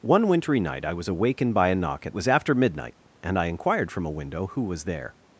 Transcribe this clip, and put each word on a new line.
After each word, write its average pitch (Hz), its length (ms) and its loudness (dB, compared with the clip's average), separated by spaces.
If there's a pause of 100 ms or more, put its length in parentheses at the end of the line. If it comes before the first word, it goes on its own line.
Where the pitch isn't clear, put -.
One 190 240 4
wintry 165 320 2
night 69 240 -2
I 78 100 -2
was 87 140 -6
awakened 113 460 0
by 95 140 6
a 92 80 4
knock 80 320 -2
at - 80 -10
was 101 140 -2
after 143 260 2
midnight, 123 400 0 (280)
and 92 160 0
I 85 100 2
inquired 85 440 -2
from 87 140 -4
a 78 40 -4
window 76 380 -6
who 135 140 -4
was 87 240 -6
there. 76 320 -8 (220)